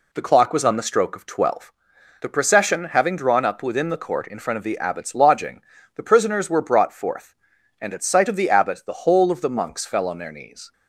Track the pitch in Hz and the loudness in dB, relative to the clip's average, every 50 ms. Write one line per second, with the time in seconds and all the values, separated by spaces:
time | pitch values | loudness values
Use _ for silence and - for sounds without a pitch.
0 | _ _ _ - - - 151 127 123 - - 151 139 120 110 110 110 - - 110 | _ _ _ -12 0 4 4 4 4 4 0 0 0 0 0 0 -6 -2 0 0
1 | 92 87 - - _ - - - 90 - - - - - _ _ _ _ _ _ | -2 -2 -4 -16 _ -12 -4 -2 0 0 -2 -6 -16 -20 _ _ _ _ _ _
2 | _ _ _ _ - 127 - 147 135 - 208 202 196 - 180 165 175 160 - 131 | _ _ _ _ -14 -6 -4 -2 0 4 4 4 4 4 -2 -4 -4 0 2 2
3 | 131 170 185 160 135 131 120 123 127 107 104 - - - 113 131 156 170 165 - | 2 2 -2 0 0 2 2 2 2 0 -4 -4 -6 -4 -2 -2 -4 -4 -6 -8
4 | - - 87 73 - - - 107 - 123 113 110 95 110 104 - - 90 87 85 | -6 -6 -6 -6 -6 -8 -16 -10 -6 -6 -6 -4 -6 -6 -6 -4 -4 -6 -6 -6
5 | - - - 117 139 151 147 - 87 71 62 - _ _ _ - _ _ _ - | -10 -10 2 4 6 6 6 4 -2 -12 -12 -16 _ _ _ -20 _ _ _ -16
6 | - - 214 233 208 220 214 208 180 - 165 156 - - 123 110 98 - - - | 2 4 4 4 4 2 -4 -4 -4 0 -2 -2 0 2 4 4 4 2 -2 -8
7 | - 90 - - - _ _ _ _ _ _ _ _ _ _ _ - 104 90 90 | -8 -8 -8 -8 -14 _ _ _ _ _ _ _ _ _ _ _ -12 -12 -10 -8
8 | - - - 185 196 240 202 180 196 - 101 98 98 101 90 - _ - - - | -6 0 2 2 2 2 -2 -2 0 4 4 4 4 2 -4 -8 _ -12 -12 -2
9 | - 170 175 185 185 180 175 - - 135 127 113 90 78 - - - - - 104 | 0 2 4 4 4 2 0 -4 -4 -4 -4 -4 -6 -6 -8 -14 -10 -4 -4 -4
10 | 92 90 85 87 87 80 76 73 62 57 60 - - - _ _ _ | -2 -4 -6 -8 -12 -14 -14 -18 -20 -20 _ -20 -20 -20 _ _ _